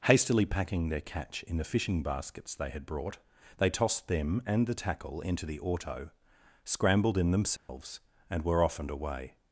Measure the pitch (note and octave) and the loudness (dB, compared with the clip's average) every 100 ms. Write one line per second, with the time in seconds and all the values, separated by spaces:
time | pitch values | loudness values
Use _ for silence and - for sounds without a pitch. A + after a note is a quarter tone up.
0 | - B2+ - A#2 G2 G2 F#2 F#2 E2 D2+ | 8 6 6 2 4 0 0 0 0 -2
1 | - F2 C#2+ - - E2 D2+ A#2+ - F2+ | -4 -8 -8 -10 -4 -4 0 -2 0 -2
2 | D2 C#2 - - - - C#2+ D2 C2+ D2+ | -2 -4 -6 -14 -14 -8 -6 -6 -8 -6
3 | D#2+ - _ _ - - F#2+ - A2+ - | -6 -10 _ _ -20 0 0 2 0 0
4 | - E2+ D2+ G2+ A2+ G#2+ A#2+ - G2+ E2+ | 0 0 2 0 2 2 2 0 -4 -4
5 | - D2 F#2 F2 D#2 D2+ - F2 - B1+ | -6 -6 -2 -2 -4 -6 -2 -4 -4 -8
6 | C#2 _ _ _ - _ - - G2 G2 | -10 _ _ _ -20 _ -10 0 4 6
7 | A2 F#2+ F2 F#2 G#2 - - C2 - - | 4 4 4 4 2 -4 -10 -14 -14 -18
8 | _ _ _ E2+ D#2+ E2+ E2+ - C#2+ C#2+ | _ _ _ -2 2 4 4 2 -6 -6
9 | D2 C2 C2+ _ _ | -6 -6 -10 _ _